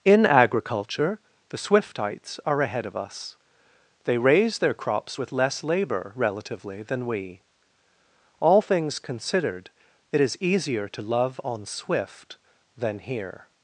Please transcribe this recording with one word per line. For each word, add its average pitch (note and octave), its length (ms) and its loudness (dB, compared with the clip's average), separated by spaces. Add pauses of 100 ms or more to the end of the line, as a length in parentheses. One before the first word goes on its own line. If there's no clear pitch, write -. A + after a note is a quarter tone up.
In G#3 220 8
agriculture B2+ 920 2 (300)
the A#2 80 -10
Swiftites - 840 -2
are D3 180 0
ahead A#2 260 -2
of F#2+ 80 -12
us. - 400 -10 (680)
They B2 120 2
raise D#3+ 400 4
their D3 160 0
crops - 460 -4
with C3 160 -8
less C3 320 -2
labor C#3+ 500 -2
relatively G#2 680 -6
than B2+ 220 -6
we. F#2+ 360 -6 (960)
All F3+ 220 6
things D#3+ 400 -2
considered A#2 680 -4 (420)
it D3 80 2
is C#3 220 2
easier D3 480 -2
to - 120 -12
love A#2+ 440 -2
on A2+ 200 -6
Swift - 720 -6 (420)
than G#2+ 220 -4
here. G#2+ 480 -10 (160)